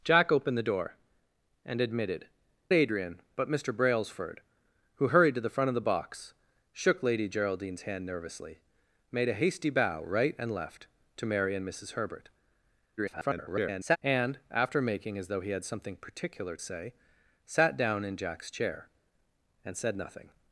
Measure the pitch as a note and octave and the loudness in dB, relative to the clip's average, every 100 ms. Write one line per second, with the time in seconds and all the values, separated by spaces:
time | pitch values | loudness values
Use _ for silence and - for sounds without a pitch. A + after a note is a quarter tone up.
0 | - E3 E3+ D3 - A#2+ A2+ F#2+ E2 - | 8 6 8 4 4 0 2 0 -2 -10
1 | _ _ _ _ _ _ - A#2+ A#2+ A#2 | _ _ _ _ _ _ -6 0 0 0
2 | G2+ E2 - _ _ _ _ F3 C3 G#2 | -2 -4 -6 _ _ _ _ 6 6 2
3 | F2+ E2+ _ - C3 D3 - A2 B2+ A#2 | -4 -10 _ -6 -2 -2 -2 2 2 2
4 | G#2 - E2+ - _ _ _ _ _ _ | -2 -6 -10 -10 _ _ _ _ _ _
5 | C3+ E3+ E3 B2 A2 - C3+ A#2+ A2 F2+ | 4 6 6 4 -2 0 0 2 2 0
6 | - - - _ _ _ _ - F#3 - | -2 -16 -18 _ _ _ _ 2 2 4
7 | B2 A2+ G#2 G#2+ G2+ F#2 F#2+ F2+ - F#2+ | 2 2 0 0 0 -2 -4 -6 -6 -6
8 | F#2 F2+ E2+ - D#2+ D#2+ _ _ _ _ | -6 -6 -8 -12 -14 -14 _ _ _ _
9 | _ A#2+ B2 G#2 E3+ - D#3 C#3 G#2+ D#2+ | _ 0 0 2 0 0 0 2 2 0
10 | E2 G2+ C3+ - A#2 G2 D#2 - - _ | -2 2 2 0 -4 -4 -6 -12 -20 _
11 | _ - A2+ G#2 G2 G2 F#2+ - G2+ - | _ -6 0 2 2 0 -4 -8 -10 -6
12 | G#2 - - _ _ _ _ _ _ - | -6 -8 -16 _ _ _ _ _ _ -4
13 | G2+ - - F2 - G2 G2 F#2+ - E3 | -4 -2 -4 -4 -4 -2 -2 -4 -2 0
14 | C#3 C3 B2 C#3 _ - B2+ D3+ B2 G2+ | 2 2 0 -4 _ -2 0 0 0 -2
15 | A2 G2+ F2+ G2 G2 F#2+ - G#2+ G#2 F#2 | -4 -6 -4 -4 -2 -4 -4 -8 -8 -12
16 | - - F3 - F2+ E2 - F2 G#2 _ | -14 -10 -10 -8 -8 -8 -8 -8 -10 _
17 | _ _ _ _ - - D#3+ C3+ A#2 G#2 | _ _ _ _ -4 2 2 4 0 2
18 | G2+ F#2+ F#2 E2 - - A2 D2+ - _ | -2 -4 -6 -6 -12 -4 -4 -4 -14 _
19 | _ _ _ _ _ _ F#2+ F#2 A#2 G2 | _ _ _ _ _ _ -12 -4 -4 -4
20 | F2+ - - _ _ | -8 -10 -20 _ _